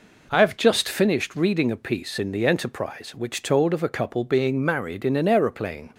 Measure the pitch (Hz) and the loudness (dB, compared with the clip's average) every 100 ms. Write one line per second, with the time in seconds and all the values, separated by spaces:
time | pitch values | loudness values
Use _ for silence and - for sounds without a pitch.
0 | - - - 151 196 - 226 - - - | -20 -20 0 4 4 6 2 2 -4 0
1 | 202 143 - 147 180 175 127 110 - 110 | 2 2 -2 0 0 2 0 -2 -4 -4
2 | - - 98 101 120 175 127 - 87 - | -4 -6 -4 0 2 0 -2 -6 -10 -8
3 | - - 120 - - 143 165 165 165 - | -16 -10 -8 -8 2 2 2 0 -4 -4
4 | 113 123 123 131 131 135 139 156 90 92 | -4 -4 0 0 2 0 0 -2 -4 -4
5 | 131 139 175 226 127 - 101 76 71 | -2 0 2 2 2 -2 -8 -8 -14